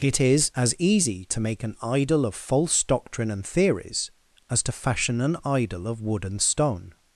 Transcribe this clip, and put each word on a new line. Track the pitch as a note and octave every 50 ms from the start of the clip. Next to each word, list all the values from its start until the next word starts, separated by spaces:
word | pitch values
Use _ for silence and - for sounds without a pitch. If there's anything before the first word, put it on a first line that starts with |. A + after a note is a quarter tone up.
It | - C#3 - -
is | C#3 B2+ C3+ D3+ C#3 - _
as | C3 B2 A2 - -
easy | E3+ F#3 G#3+ G#3 E3+ B2 G2 F#2 F#2+
to | _ - A2+
make | A2 A2 A2+ - -
an | A2 G2+ -
idol | - A#2 B2+ C#3 C#3 C3 D#3+ D3+ C3+
of | G#2+ -
false | - - - C3+ C#3 E3+ E3 - - -
doctrine | - C3+ A#2+ - - - - A#2 A2
and | G#2 G2 F#2+
theories | - - E3 F#3+ G3 B2+ F2 - - - - - - _ _ _ _ _ _ _ _
as | A#2+ - -
to | -
fashion | - - - C3 A#2+ - - - A#2+ A#2
an | B2+ D3 E3+ E3+ -
idol | C#3+ C#3 C3 A#2+ F#2+ F#2+ F2 F2+
of | A2 A#2 A2
wood | G#2+ G#2+ G#2+ G2+ G2+
and | F#2+ G2 G2+
stone. | - - - - D3+ D3 G#2+ F2+ F#2 F#2 - _ _ _ _